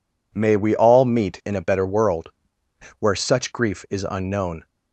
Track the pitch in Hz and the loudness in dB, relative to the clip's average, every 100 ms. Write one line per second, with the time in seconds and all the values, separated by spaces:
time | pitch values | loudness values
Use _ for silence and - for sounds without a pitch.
0 | _ _ _ 98 110 107 107 - 113 123 | _ _ _ -4 0 2 0 4 6 6
1 | 127 117 95 - - 101 85 95 95 104 | 4 0 -2 -6 -8 -6 -2 0 0 0
2 | 110 82 82 _ _ _ _ _ - _ | 0 -2 -8 _ _ _ _ _ -20 _
3 | 107 98 - 127 - - 113 92 - 98 | -2 0 0 0 -2 -4 -4 -4 -8 -8
4 | 98 98 92 101 90 82 _ _ _ | -6 -6 -4 -4 -4 -8 _ _ _